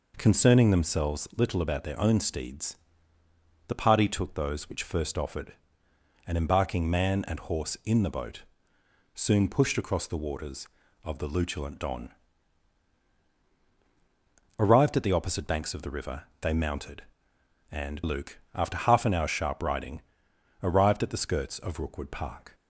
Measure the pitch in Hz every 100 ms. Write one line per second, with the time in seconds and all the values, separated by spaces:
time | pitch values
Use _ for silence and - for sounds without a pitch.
0 | _ - 117 98 127 123 113 92 80 82
1 | 76 76 - - 117 92 78 69 78 69
2 | 107 110 - - 62 71 - - _ _
3 | _ _ _ _ _ _ - - 113 110
4 | 104 - 92 - 73 73 - - - 87
5 | 78 - 71 78 - - _ _ _ _
6 | _ _ - 85 80 92 95 90 82 87
7 | 95 98 - 82 - 82 76 - 107 113
8 | 92 65 58 - - _ _ _ _ _
9 | _ - - 104 98 - 135 - - 90
10 | - 85 76 71 76 67 - _ _ _
11 | 85 73 73 82 87 - 71 - 71 64
12 | 60 _ _ _ _ _ _ _ _ _
13 | _ _ _ _ _ _ _ _ _ _
14 | _ _ _ _ _ - 104 117 147 -
15 | 101 87 87 - 76 78 78 80 - 69
16 | 67 67 - _ 82 80 78 69 - 73
17 | - _ _ _ _ _ _ 73 71 73
18 | 80 71 - - _ - 85 87 - 120
19 | 117 87 76 - 73 69 78 69 64 71
20 | _ _ _ _ _ _ 95 92 101 104
21 | 113 - - 80 67 - 92 78 71 -
22 | 69 - 69 - - _